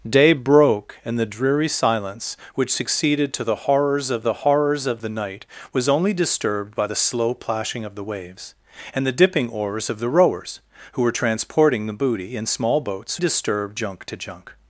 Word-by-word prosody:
Day 140 +6 +8
broke, 140 -6 +4
and 115 0 -3
the 115 - 0
dreary 135 +9 0
silence 110 -8 -1 0.2
which - - 0
succeeded 145 -2 +1
to 120 - -3
the 110 +3 -3
horrors 140 -1 +2
of 120 -3 -3
the 115 +4 -3
horrors 145 -1 +3
of 120 -3 -3
the 110 - -6
night 105 -2 -7 0.3
was 130 0 0
only 165 +9 +3
disturbed 105 - -1
by 105 - 0
the 105 - -7
slow 120 -1 +2
plashing 115 -1 -5
of 100 - -13
the 100 -1 -9
waves, 95 -3 -10 0.4
and 135 0 -1
the 130 -1 -1
dipping 180 -9 +4
oars 105 -1 -4
of 110 - -5
the 120 +1 -2
rowers, 180 +5 +2 0.3
who - - -2
were 120 -1 +2
transporting 115 +2 +1
the 110 - -6
booty 105 -5 -3
in 110 - -5
small 120 +6 0
boats 100 -1 -6
disturbed 105 - -1
junk 105 -5 -7
to - - -9
junk. - - -13
120 Hz, 190 wpm, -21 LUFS, 105-140 Hz, 0.4 s, Day